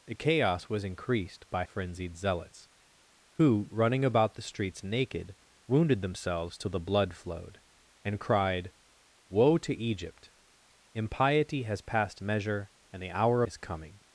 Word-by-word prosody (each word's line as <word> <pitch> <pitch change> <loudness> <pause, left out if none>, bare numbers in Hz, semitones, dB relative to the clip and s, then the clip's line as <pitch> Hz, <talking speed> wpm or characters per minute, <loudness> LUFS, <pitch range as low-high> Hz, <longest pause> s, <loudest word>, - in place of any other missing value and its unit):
The 115 - -8
chaos 145 - +2
was 105 -2 -3
increased 100 +1 -4
by 90 -1 -1
frenzied 90 -3 -7
zealots, 90 -2 -4 0.6
who, 115 -11 +4
running 115 +5 +3
about 110 -5 +4
the 115 - -12
streets 100 -4 -5
naked, 115 +7 -3 0.3
wounded 135 - +4
themselves 90 -2 -4
till - - -5
the 95 - -2
blood 100 +1 +1
flowed, 85 0 -12 0.4
and 100 0 -3
cried, 95 -2 +1 0.6
"Woe 160 +3 +6
to 145 - -3
Egypt! 110 -7 -6 0.6
Impiety 135 +6 +2
has 105 -4 -4
passed 105 -2 -1
measure 105 0 -2 0.2
and 95 -1 -11
the 90 - -7
hour 115 +6 +3
is 95 - -11
coming! 85 +3 -11
100 Hz, 140 wpm, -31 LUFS, 90-115 Hz, 0.6 s, Woe